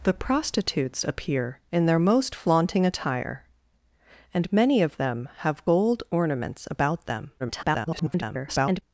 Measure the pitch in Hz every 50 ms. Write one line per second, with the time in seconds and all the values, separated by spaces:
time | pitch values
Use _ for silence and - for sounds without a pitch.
0 | - 190 185 - - - 254 294 320 - - 220 185 - - 151 135 127 - -
1 | - - - - - - 143 131 123 120 131 _ _ _ - 175 170 165 165 165
2 | 170 190 226 262 262 - - - - 175 165 165 170 185 - 196 185 180 - -
3 | - 147 127 123 - - 127 - - _ _ _ _ _ _ _ _ _ _ _
4 | _ _ - - _ _ - 180 170 - 196 208 233 269 285 226 170 147 - -
5 | 135 131 120 120 120 - - - - 160 147 - _ 175 170 180 208 233 240 226
6 | - _ - 170 170 156 143 123 117 - - - - - - - 143 143 165 -
7 | - - 120 107 - - _ _ 131 117 - - - 151 156 120 110 165 160 -
8 | 165 139 - 170 123 110 - 123 135 - - 131 135 139 185 180 _ _